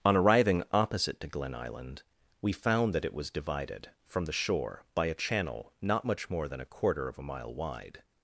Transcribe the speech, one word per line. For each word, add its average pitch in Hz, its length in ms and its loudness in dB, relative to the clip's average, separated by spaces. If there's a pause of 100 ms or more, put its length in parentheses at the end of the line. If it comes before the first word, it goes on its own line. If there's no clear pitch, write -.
On 101 140 6
arriving 101 540 6
opposite - 480 2
to - 80 -10
Glen 69 260 -4
Island, 62 480 -10 (400)
we 104 100 2
found 113 420 2
that 80 120 0
it - 80 -4
was 73 160 -6
divided 71 600 -6 (180)
from 90 180 -2
the 78 60 -4
shore 67 520 -2 (100)
by 82 140 2
a 82 60 -2
channel 78 680 -4
not 104 240 0
much 107 240 -2
more 80 180 -2
than 65 140 -8
a 65 40 -8
quarter 73 420 0
of 64 100 -8
a 69 40 -10
mile 64 320 -8
wide. 62 460 -8 (240)